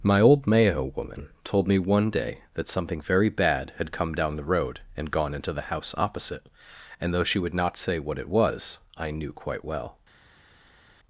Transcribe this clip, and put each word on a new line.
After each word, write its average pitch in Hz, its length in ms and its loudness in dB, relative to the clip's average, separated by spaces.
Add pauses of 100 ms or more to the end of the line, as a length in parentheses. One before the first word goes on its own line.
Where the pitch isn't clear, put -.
My 101 160 6
old 135 280 6
Mayo 95 480 4
woman - 340 -10 (140)
told 98 240 0
me 98 100 4
one 101 320 2
day 78 300 -4 (160)
that 82 120 -4
something 82 340 -2
very 98 280 2
bad 80 480 0
had 80 140 -4
come 82 240 -2
down 78 200 0
the 76 80 -6
road 76 360 -2 (180)
and 73 140 -6
gone 73 240 0
into 71 180 -6
the 71 160 -8
house - 260 -4
opposite, - 540 -4 (500)
and 87 140 -2
though 90 100 2
she - 140 0
would 87 160 -2
not 90 240 0
say 87 220 0
what 73 180 -6
it 67 100 -8
was, - 520 0 (180)
I 80 140 -6
knew 76 200 -6
quite - 320 -8
well. 73 360 -8 (1080)